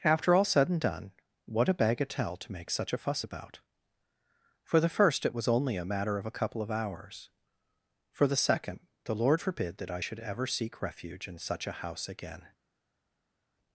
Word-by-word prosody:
After 160 +2 +5
all 190 +3 +7
said 140 -8 +5
and 175 -3 0
done, 100 -9 -2 0.3
what 115 +5 +2
a 190 - +4
bagatelle 115 - 0
to 115 - -11
make 85 -3 -8
such - - -1
a - - 0
fuss - - -2
about. - - -11 1.0
For 165 - +5
the 165 - +4
first 170 -2 +4
it - - +2
was 115 -1 -3
only 120 0 +3
a 90 -1 -4
matter 100 +1 -1
of 100 - -7
a 110 - -5
couple 115 - -3
of 110 +1 -5
hours; 105 -6 -6 0.8
for 145 - +4
the 140 0 +1
second, - - +2 0.2
the 110 - -2
Lord 135 +9 +4
forbid 100 - -4
that 90 - -7
I 90 0 -5
should 110 +5 -4
ever 115 +3 -4
seek 115 -2 -3
refuge - - -7
in 90 -2 -12
such - - -4
a - - -6
house - - -6
again. - - -11
115 Hz, 190 wpm, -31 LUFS, 100-145 Hz, 1.0 s, all